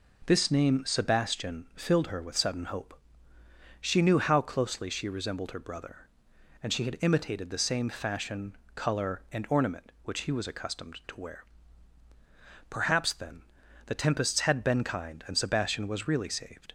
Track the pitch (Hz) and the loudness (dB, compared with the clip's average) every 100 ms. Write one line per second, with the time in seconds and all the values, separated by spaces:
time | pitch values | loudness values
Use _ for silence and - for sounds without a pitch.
0 | _ _ - 175 - 143 143 135 - - | _ _ 4 4 6 4 6 4 2 -2
1 | 107 113 110 - 92 82 - - - 175 | 4 2 2 -4 -6 -8 -12 -12 2 2
2 | 156 90 85 - 101 87 87 95 - - | 2 -6 -4 0 0 -2 -6 -6 -8 -20
3 | - - - - - - - - - 180 | -20 -20 -20 -20 -20 -20 -20 -8 2 6
4 | 175 170 - 151 - - 120 - 95 - | 6 6 6 4 4 0 0 -2 -6 -4
5 | 104 95 104 95 92 92 82 85 - - | -4 -4 -4 -4 -6 -8 -10 -10 -12 -16
6 | - _ _ - - - 117 - 123 127 | -20 _ _ -20 -20 -8 -4 -2 -2 0
7 | 170 160 - 101 90 92 - 123 120 - | 2 2 0 -6 -6 -2 0 0 -2 -2
8 | 110 101 - 101 101 - - - - 104 | -4 -4 -4 -6 -8 -12 -18 -2 0 2
9 | 98 92 - 113 104 147 123 82 - _ | 0 -4 -6 -8 2 2 2 -2 -12 _
10 | - 98 - 131 95 - 90 - 87 - | -6 -4 -2 -2 -4 -8 -8 -8 -12 -14
11 | - - 87 82 - - - - - - | -14 -12 -12 -12 -18 -20 -20 -20 -20 -20
12 | - - - - - - - 113 107 165 | -20 -20 -20 -20 -20 -20 -10 -4 2 2
13 | 160 - 80 82 - - - - - - | 0 -6 -12 -14 -20 -20 -20 -20 -8 0
14 | 151 139 127 - - 135 127 123 117 92 | 2 2 2 2 2 2 2 2 0 -4
15 | 82 80 - 92 104 110 98 - 101 104 | -6 -12 -4 -2 2 2 2 -2 -2 -4
16 | 147 147 95 - - - - | 0 -2 -2 -6 -8 -18 -18